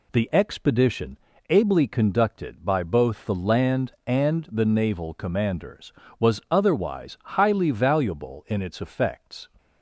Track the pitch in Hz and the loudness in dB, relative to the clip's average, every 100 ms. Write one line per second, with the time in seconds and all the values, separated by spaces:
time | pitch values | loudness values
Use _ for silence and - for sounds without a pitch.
0 | _ 127 113 165 208 - 147 117 127 - | _ -2 2 0 0 -2 0 2 2 0
1 | 69 67 _ _ - 175 220 180 131 - | -12 -12 _ _ 2 2 4 2 2 2
2 | 107 95 110 _ 62 - 85 95 85 117 | 2 2 0 _ -14 -8 -2 -2 0 2
3 | 120 107 - 95 95 117 131 131 131 _ | 2 -2 -6 -4 0 0 2 -2 -4 _
4 | - 127 147 165 156 110 110 110 110 90 | -4 -2 0 -2 -4 -2 2 2 0 -2
5 | 80 80 92 92 104 87 64 - - - | -6 -8 -6 -2 -2 -4 -10 -18 -20 -20
6 | - - 226 220 _ 180 202 135 80 67 | -20 0 0 0 _ 2 2 0 -4 -8
7 | 64 - - - 208 202 170 107 127 156 | -14 -18 -6 0 2 2 0 2 2 2
8 | 117 76 67 65 _ 104 92 - 95 - | 0 -4 -10 -14 _ -4 -4 -8 -12 -2
9 | 117 - _ - - _ _ _ | -4 -4 _ -20 -20 _ _ _